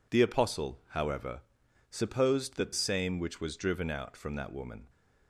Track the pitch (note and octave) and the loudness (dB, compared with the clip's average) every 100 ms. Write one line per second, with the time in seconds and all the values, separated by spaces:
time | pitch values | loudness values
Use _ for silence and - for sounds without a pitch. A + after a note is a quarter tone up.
0 | _ A#2 A2+ - A#2 - C#2+ B1+ _ D#2 | _ 6 6 6 2 0 -6 -6 _ -2
1 | D2 C#2 B1+ B1 _ _ _ _ _ - | 0 -2 -6 -8 _ _ _ _ _ -4
2 | A2+ - C3 C3+ B2+ - G2 - - F#2+ | -4 2 4 4 -2 -4 -4 -2 0 0
3 | F#2 F2+ E2+ - D#2+ - F#2+ F2 E2 C#2+ | 0 0 -4 -4 -6 -2 -2 0 -2 -4
4 | C2 - - C#2+ C2 C#2 B1 A1 A1 _ | -6 -10 -6 -6 -6 -8 -10 -12 -18 _
5 | _ _ | _ _